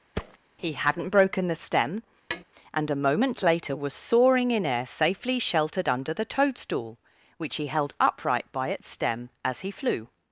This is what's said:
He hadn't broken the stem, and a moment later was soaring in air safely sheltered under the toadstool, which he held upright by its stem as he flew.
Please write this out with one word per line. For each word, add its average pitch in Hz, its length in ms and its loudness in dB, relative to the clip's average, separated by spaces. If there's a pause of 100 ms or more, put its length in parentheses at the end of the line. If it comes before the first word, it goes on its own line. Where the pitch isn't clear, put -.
(600)
He 160 140 -4
hadn't 147 340 0
broken 190 400 4
the 165 80 0
stem, 156 460 0 (680)
and 151 200 -2
a 143 40 2
moment 156 460 2
later 170 340 2
was 143 200 -6
soaring 247 560 4
in 220 120 0
air 127 220 0
safely 196 540 0
sheltered 160 500 0
under 131 240 -2
the 214 100 -2
toadstool, 160 760 -2 (400)
which 160 160 -4
he 151 100 -2
held 143 340 -2
upright 139 520 0
by 131 180 -2
its - 180 -6
stem 120 440 -4 (120)
as 127 180 -2
he 196 100 -4
flew. 147 380 -4 (240)